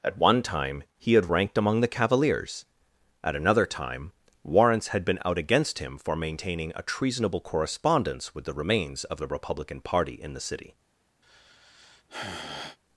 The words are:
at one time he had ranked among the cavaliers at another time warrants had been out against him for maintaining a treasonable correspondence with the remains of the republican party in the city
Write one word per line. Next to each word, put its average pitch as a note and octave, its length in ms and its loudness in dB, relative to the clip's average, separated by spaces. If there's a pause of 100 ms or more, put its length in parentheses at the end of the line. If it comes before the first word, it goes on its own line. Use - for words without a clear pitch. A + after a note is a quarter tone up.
at - 140 -4
one A2 240 6
time C#2+ 420 -4 (140)
he - 160 2
had F#2 180 6
ranked F#2 280 2
among A2 240 4
the A#2+ 60 4
cavaliers B2 760 0 (580)
at D2+ 120 -2
another F#2 300 4
time C2+ 480 -8 (300)
warrants A2+ 440 4
had F#2+ 160 -2
been F#2 220 0
out F2 120 0
against A2+ 420 0
him C#2 180 -8
for D#2+ 180 -2
maintaining D#2+ 580 -4
a - 100 -10
treasonable A#2 580 -2
correspondence F2 920 -2
with C#2+ 120 -12
the D2 80 -6
remains D2+ 500 -2
of D#2+ 140 -8
the D2 100 -6
republican C#2+ 540 -6
party E2+ 320 0
in C#2+ 200 -12
the - 140 -10
city - 280 -10 (2250)